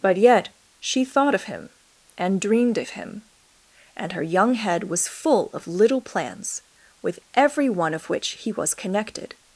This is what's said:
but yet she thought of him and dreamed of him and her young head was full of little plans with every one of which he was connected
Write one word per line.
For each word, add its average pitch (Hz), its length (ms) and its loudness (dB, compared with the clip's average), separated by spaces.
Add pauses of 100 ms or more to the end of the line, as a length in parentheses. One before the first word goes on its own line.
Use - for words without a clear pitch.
but 190 160 4
yet 220 320 6 (300)
she - 260 0
thought 247 300 2
of 190 80 -4
him - 260 -12 (480)
and 185 240 0
dreamed 226 360 4
of - 140 -4
him - 320 -12 (720)
and 170 180 -8
her 170 100 -4
young 185 320 2
head 190 300 -4
was 175 220 -4
full - 460 -2
of - 140 -10
little 220 340 2
plans - 640 -8 (400)
with - 160 -4 (140)
every 285 360 4
one 170 240 0
of 160 160 -8
which - 200 -2
he - 220 -6
was - 220 -2
connected - 600 -6 (200)